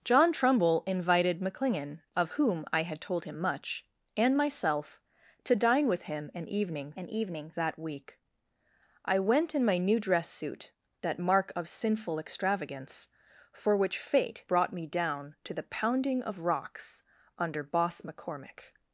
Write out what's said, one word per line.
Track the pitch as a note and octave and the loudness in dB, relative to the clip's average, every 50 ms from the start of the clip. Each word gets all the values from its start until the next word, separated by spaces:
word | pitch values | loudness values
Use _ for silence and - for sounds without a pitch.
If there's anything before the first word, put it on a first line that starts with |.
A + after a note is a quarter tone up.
| _ | _
John | - A#3+ C4+ D#4+ E4+ D#4 | 4 6 6 6 6 4
Trumbull | - - B3+ C4+ A#3 F3 E3 E3 D#3+ - | 2 4 4 4 6 4 4 4 2 0
invited | F#3+ F#3+ F#3 E3+ F3+ F3 F3 F3 F3+ F3 E3+ | 0 -2 0 2 4 4 4 4 2 0 0
McClingan, | F#3 F#3+ F#3 - C4 C4+ G#3 D3+ C#3+ D3 D3 D#3+ _ _ _ | -4 -6 -4 -2 -2 0 0 -2 -4 -6 -10 -14 _ _ _
of | F3+ E3+ D#3+ | -2 -2 0
whom | - - D4+ A#3+ F3+ D#3+ D3+ - - | 0 2 2 2 2 0 -2 -2 -2
I | D#3+ E3 | -2 0
had | E3+ D#3 D3+ | -2 -6 -8
told | - - F3+ E3+ - | -4 -2 -2 -2 -2
him | F3 D3 | -6 -6
much, | D3+ F3 F3+ C#3+ D3+ - - - - _ _ _ _ _ _ _ | -4 -2 -2 -4 -4 -8 -10 -10 -10 _ _ _ _ _ _ _
and | - A3+ B3+ C4+ | 2 2 4 4
myself | C#4 C#4+ D4 C4+ - - E3 D3+ D3 D3+ - - _ _ _ _ _ _ - _ _ _ | 2 2 0 0 0 0 0 0 0 -4 -8 -18 _ _ _ _ _ _ -20 _ _ _
to | - B3 | 0 2
dine | G3+ A#3 A#3 B3 C#4+ D4 | 4 4 4 4 4 4
with | B3+ F3+ F3 - | 2 2 0 -2
him | - D3+ D3+ D3+ D3 - | -6 -6 -6 -6 -6 -8
an | E3+ E3+ | -8 -8
evening | - G3 G#3 G#3 F3+ D#3+ D3 C#3 D3 D3 | -4 -2 -2 -2 -2 -2 -6 -6 -8 -10
an | F#3+ F3+ - | -10 -10 -6
evening | - A3 A3+ F#3+ E3+ D#3 D3 D#3 - | -4 -4 -4 -4 -6 -8 -8 -8 -6
that | E3+ E3 D#3+ - | -2 -2 -2 -4
week. | - D#3+ D#3+ D3 C#3 _ - - _ _ _ _ _ _ _ _ _ _ _ _ _ _ _ _ _ - | -4 -8 -6 -6 -8 _ -18 -20 _ _ _ _ _ _ _ _ _ _ _ _ _ _ _ _ _ -2
I | - F#3+ G3 | 0 0 2
went | F#3+ G3+ A#3+ D4 E4+ D#4+ - | 4 4 4 4 2 2 0
in | C#4+ B3 | 2 4
my | A3 F#3 | 4 4
new | F3+ F3+ F#3+ A3 A#3 | 4 4 2 2 2
dress | G#3 F#3+ F3+ E3+ E3 | 4 2 2 2 2
suit | - - - D#3+ C#3+ - - - - _ _ _ _ _ _ | 0 -2 -2 -4 -6 -6 -8 -12 -16 _ _ _ _ _ _
that | - E3+ C#3 - | -4 -4 -2 0
mark | F3 F3+ F#3+ G3 F#3 - - | 2 4 4 4 4 0 -6
of | F3+ E3 | -6 -4
sinful | - - - - A3 A3 G#3+ - F3 D#3+ | -2 -2 0 2 0 0 0 -2 -4 -4
extravagance | D#3 D#3 - - - G3 F#3+ G3+ F#3+ D3+ - C#3 C3+ C3+ - - - - - _ _ _ _ - - - _ | -4 -4 -8 -8 -2 0 0 0 0 -2 -8 -8 -10 -8 -6 -6 -6 -6 -8 _ _ _ _ -20 -20 -20 _
for | _ - - G#3 G#3 | _ -2 2 2 4
which | G3 G3 F#3 - - | 4 2 0 0 -6
Fate | - - - C4+ - - - - - | -4 2 2 2 2 2 -6 -14 -4
brought | - F3+ F3 F3+ - | 0 2 2 2 0
me | - F3+ E3 | -2 -8 -8
down | D3 - F3 F3 D#3+ D3 C#3+ C#3+ D3 D3 _ _ | -4 -2 -2 -2 -2 -2 -4 -8 -12 -16 _ _
to | - E3+ | -8 -8
the | D#3 - | -8 -8
pounding | _ - - - A3+ B3+ C4 C4 C#4 C4 B3+ | _ -6 -2 -2 0 0 0 0 0 -2 -2
of | - - G3 F#3 | -2 -4 -6 -2
rocks | E3 F3 E3 C#3 - - _ - - - - - _ _ _ _ _ _ _ - | 0 0 0 0 -2 -10 _ -8 -6 -6 -6 -6 _ _ _ _ _ _ _ -4
under | F3 E3 D3+ D3+ C#3+ | -4 -2 -2 -6 -6
Boss | D3 - E3+ E3+ F3 - - | 0 2 2 2 2 -2 -6
McCormick. | - D#3+ - - - - D3+ C#3 C3+ - - - - - _ _ _ _ | -10 -12 -12 -10 -10 -10 -10 -10 -12 -16 -18 -20 -20 -20 _ _ _ _